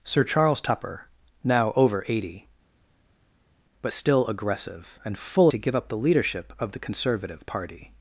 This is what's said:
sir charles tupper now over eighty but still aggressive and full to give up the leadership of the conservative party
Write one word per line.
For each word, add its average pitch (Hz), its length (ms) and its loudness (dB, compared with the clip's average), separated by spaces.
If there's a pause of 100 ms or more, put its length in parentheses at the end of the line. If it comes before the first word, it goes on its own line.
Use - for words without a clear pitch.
sir - 200 2
charles 156 380 2
tupper - 460 -4 (360)
now 120 320 2
over 113 320 4
eighty 98 400 -6 (1300)
but 110 140 -4
still 131 340 2
aggressive 98 760 -6
and 107 120 -6
full - 340 4
to 127 80 0
give 123 180 -2
up - 140 -4
the 110 80 -4
leadership 123 600 0
of 110 140 -4
the - 80 -10
conservative 98 680 -4
party 82 440 -8 (100)